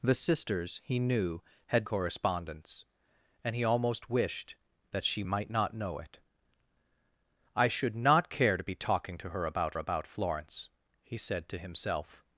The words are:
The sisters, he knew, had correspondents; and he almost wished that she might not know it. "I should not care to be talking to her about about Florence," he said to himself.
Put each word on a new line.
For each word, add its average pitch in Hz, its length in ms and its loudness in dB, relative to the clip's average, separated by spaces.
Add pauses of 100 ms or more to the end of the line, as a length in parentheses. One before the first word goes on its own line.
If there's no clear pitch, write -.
The 127 120 6
sisters, 95 680 0
he 127 140 -2
knew, 113 460 2 (240)
had 117 200 2
correspondents; 87 1000 -2 (600)
and 117 100 0
he 120 80 0
almost 120 480 2
wished - 460 0 (340)
that 98 140 -2
she - 180 0
might 101 300 -2
not 107 240 0
know 95 240 -4
it. - 200 -14 (1400)
"I 120 120 4
should 120 280 0
not 139 360 4
care 104 260 4
to 87 60 -4
be 92 120 -4
talking 92 440 -2
to 92 100 -10
her 92 160 -2
about 78 320 -2
about 78 300 -2
Florence," 82 640 -4 (320)
he - 160 -10
said 87 320 -2
to 92 80 -6
himself. 85 680 -4 (140)